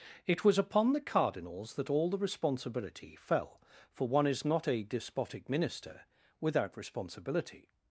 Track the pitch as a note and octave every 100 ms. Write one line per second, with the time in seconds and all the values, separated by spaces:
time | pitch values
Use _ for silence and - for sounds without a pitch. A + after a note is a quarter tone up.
0 | - - - E3+ G#3+ F#3 - G#3 A#3 D4
1 | - F#3+ A#2+ F#2 F2 F2+ A2 - C3+ D3
2 | E3+ F#3+ G3 - D3+ C3 B2+ A#2+ F#2+ -
3 | - - - D3+ E2 - _ - - -
4 | B2 C#3 D3 B2+ D3 D#3+ D#3 A#2+ G#2 A#2+
5 | - - B2 G#2 - C#3+ D#3 - - -
6 | - _ _ _ D#3 D3 G2 - - A#2+
7 | F#2 - F2+ E3 - - _ _ _